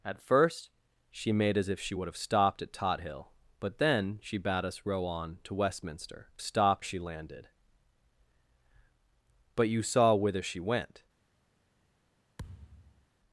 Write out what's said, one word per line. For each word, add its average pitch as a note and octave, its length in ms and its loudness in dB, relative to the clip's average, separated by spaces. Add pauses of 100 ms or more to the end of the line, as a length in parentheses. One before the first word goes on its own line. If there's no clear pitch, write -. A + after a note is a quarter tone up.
"At G2 180 -8
first, D3+ 480 4 (400)
she - 220 -2
made G#2 260 4
as F#2+ 120 2
if F#2+ 100 -2
she - 160 -6
would F2+ 140 -4
have E2+ 100 -10
stopped G2 440 2
at - 120 -10
Tothill, D#2+ 580 -6 (280)
but G2+ 200 -6
then G#2+ 420 0
she - 160 -8
bade F#2 280 -2
us - 200 -8
row F#2+ 200 -2
on E2+ 380 -6
to - 100 -10
Westminster, F#2+ 760 -6 (120)
stopped G2 440 2
she - 160 -8
landed." D#2+ 500 -10 (2000)
"But A#2 140 4
you A2+ 120 0
saw A2+ 320 6
whither G2 300 2
she - 160 -8
went?" G2+ 440 -6 (2250)